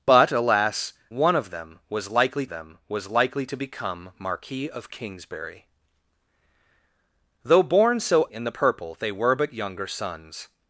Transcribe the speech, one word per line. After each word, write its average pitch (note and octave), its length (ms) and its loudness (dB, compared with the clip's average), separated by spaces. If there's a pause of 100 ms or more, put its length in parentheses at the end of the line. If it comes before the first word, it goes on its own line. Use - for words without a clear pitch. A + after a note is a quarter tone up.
But, C3 260 8
alas, A2 640 0 (140)
one D3+ 280 0
of G#2+ 140 -2
them E2 300 -14 (100)
was G2+ 200 -6
likely C3 380 2
them E2 300 -14 (100)
was G2+ 200 -6
likely B2+ 380 0
to C3+ 100 -8
become F#2 600 -10
Marquis C3 500 -6
of - 220 -14
Kingsbury. F2 760 -12 (1800)
Though E3 200 6
born G#3+ 360 4
so D#3+ 340 2
in A#2 120 -8
the A#2 60 -4
purple G2+ 500 -2
they A2 120 -4
were A2+ 240 2
but D3 180 -4
younger G2 340 -6
sons. D#2+ 640 -10 (200)